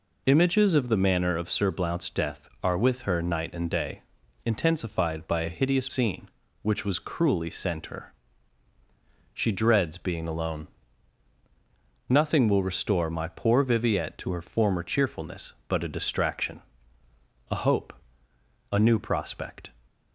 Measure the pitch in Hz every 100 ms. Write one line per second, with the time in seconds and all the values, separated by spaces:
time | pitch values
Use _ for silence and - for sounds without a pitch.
0 | _ _ - 147 175 214 208 156 123 104
1 | 95 90 90 82 85 - 101 82 87 87
2 | - - 76 - - - 95 90 123 123
3 | - 87 85 82 80 85 85 85 73 -
4 | _ _ _ _ 120 110 165 160 110 -
5 | 85 80 - 82 85 82 135 135 - -
6 | 117 82 - _ _ _ 107 101 101 95
7 | - - 165 90 85 - 92 82 - 85
8 | - _ _ _ _ _ _ _ _ _
9 | _ _ _ - 117 92 113 110 85 78
10 | 95 85 82 80 82 78 78 _ _ _
11 | _ _ _ _ _ _ _ _ _ _
12 | - 131 156 156 113 101 92 - - 92
13 | 82 82 80 - 113 123 131 117 117 98
14 | 80 - - 87 - - 107 90 85 -
15 | 139 - 80 80 - - _ 87 80 82
16 | - - 80 - - - - _ _ _
17 | _ _ _ _ _ 101 131 120 - -
18 | _ _ _ _ _ _ _ 101 110 110
19 | - 80 - - 69 - - _ _ _
20 | _